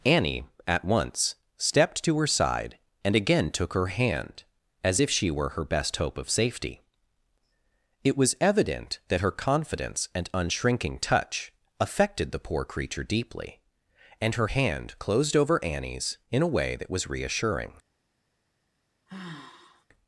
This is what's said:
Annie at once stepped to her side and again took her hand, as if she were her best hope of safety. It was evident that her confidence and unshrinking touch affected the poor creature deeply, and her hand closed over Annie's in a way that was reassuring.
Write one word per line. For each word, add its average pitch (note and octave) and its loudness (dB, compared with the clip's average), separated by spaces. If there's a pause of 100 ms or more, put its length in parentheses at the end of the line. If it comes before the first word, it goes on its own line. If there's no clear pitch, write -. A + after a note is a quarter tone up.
Annie E2+ 4 (220)
at F2 2
once E2+ 0 (220)
stepped - 2
to D#3+ 2
her D3+ 2
side A#1 0 (240)
and G2+ 2
again A2 4
took - -2
her F#2 2
hand, F#2 -2 (400)
as F#2 2
if C#3 2
she F2+ 0
were C#2+ -2
her E2 -4
best D2 -2
hope C#2+ -2
of C2+ -8
safety. A2 -2 (1200)
It C3+ 4
was C3+ 4
evident G#2+ 0
that F2 0
her G2 2
confidence - -4
and F2 -4
unshrinking F2+ 0
touch - -2 (280)
affected G#2+ 0
the D#2 -6
poor C#2+ -4
creature - -6
deeply, - -6 (640)
and A2 0
her A2+ 0
hand F2 -2
closed D3 2
over D3 4
Annie's C2 -6 (140)
in C3+ 2
a E3+ 0
way C2 0
that - -10
was F#2 -2
reassuring. C2+ -2 (2250)